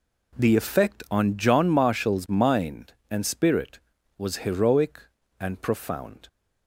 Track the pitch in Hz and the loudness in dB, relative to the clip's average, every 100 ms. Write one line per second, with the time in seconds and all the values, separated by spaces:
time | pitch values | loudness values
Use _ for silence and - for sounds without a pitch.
0 | _ _ _ - 120 110 - - 202 _ | _ _ _ 0 4 4 2 0 0 _
1 | - 104 104 101 110 127 175 147 127 110 | -4 0 0 0 2 4 4 2 2 0
2 | 113 98 87 98 127 123 82 62 - _ | -2 -2 -2 0 2 2 -2 -10 -20 _
3 | _ 104 104 - 165 113 - - _ _ | _ -6 -6 0 0 0 -4 -16 _ _
4 | _ - 98 - 107 90 110 139 151 - | _ -8 -8 -6 -6 0 2 2 0 -8
5 | _ _ _ _ 95 95 - 110 - 73 | _ _ _ _ -8 -6 -6 -6 -6 -10
6 | 58 - - _ _ _ | -10 -18 -20 _ _ _